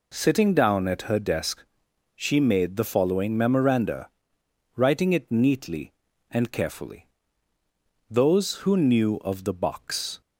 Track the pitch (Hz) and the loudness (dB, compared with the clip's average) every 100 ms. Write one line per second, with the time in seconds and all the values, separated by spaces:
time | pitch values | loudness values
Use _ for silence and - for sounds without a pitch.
0 | _ - - 156 208 160 113 101 92 90 | _ -2 0 2 2 4 2 2 0 -4
1 | - 104 98 80 - - _ _ _ _ | -2 -2 0 -4 -4 -10 _ _ _ _
2 | _ _ - 143 135 95 90 95 110 107 | _ _ -2 2 2 2 0 -2 -2 0
3 | 90 92 104 110 117 131 131 127 95 67 | 0 0 -2 0 0 2 2 0 -2 -6
4 | 64 _ _ _ _ _ _ - 131 151 | -12 _ _ _ _ _ _ 0 0 2
5 | 185 170 - 113 131 131 - 80 69 _ | 0 0 0 2 2 0 -6 -10 -10 _
6 | _ _ _ 117 120 - 98 - 62 50 | _ _ _ -4 -4 -4 -6 -6 -14 -16
7 | _ _ _ _ _ _ _ _ _ _ | _ _ _ _ _ _ _ _ _ _
8 | _ 113 143 190 190 - 190 196 139 120 | _ 2 4 4 0 -4 0 2 4 4
9 | 107 107 95 95 95 90 90 - - - | 2 -2 -4 -4 -6 -2 -4 -6 -10 -8
10 | - - _ | -8 -12 _